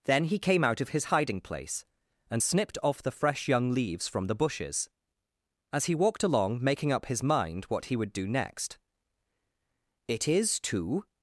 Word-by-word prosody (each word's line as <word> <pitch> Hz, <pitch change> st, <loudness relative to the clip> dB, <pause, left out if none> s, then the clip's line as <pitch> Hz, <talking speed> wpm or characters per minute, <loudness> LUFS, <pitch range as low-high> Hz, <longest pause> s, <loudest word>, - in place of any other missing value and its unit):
Then 140 Hz, +3 st, +4 dB
he 210 Hz, +6 st, 0 dB
came 185 Hz, -2 st, +4 dB
out 115 Hz, 0 st, +3 dB
of 135 Hz, -, -3 dB
his 150 Hz, +1 st, 0 dB
hiding 150 Hz, -, +1 dB
place, -, -, -6 dB, 0.4 s
and 115 Hz, -1 st, +1 dB
snipped 195 Hz, -, +2 dB
off 140 Hz, -1 st, +1 dB
the 130 Hz, -, -1 dB
fresh 145 Hz, -1 st, 0 dB
young 125 Hz, -1 st, +3 dB
leaves 120 Hz, -9 st, -1 dB
from 95 Hz, -, -3 dB
the 110 Hz, -, -1 dB
bushes 115 Hz, -, -1 dB, 0.8 s
as 145 Hz, 0 st, +1 dB
he 175 Hz, -, +1 dB
walked 205 Hz, +6 st, +2 dB
along 120 Hz, -, +3 dB
making 140 Hz, +2 st, +2 dB
up 130 Hz, -, 0 dB
his 130 Hz, -2 st, -2 dB
mind 95 Hz, -, +1 dB
what -, -, -3 dB
he 125 Hz, -, -1 dB
would 110 Hz, -3 st, -3 dB
do 95 Hz, -1 st, -4 dB
next. 130 Hz, +5 st, -3 dB, 1.3 s
"It 115 Hz, +4 st, -1 dB
is 200 Hz, +8 st, +4 dB
too 105 Hz, -, -2 dB
135 Hz, 180 wpm, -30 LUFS, 115-155 Hz, 1.3 s, Then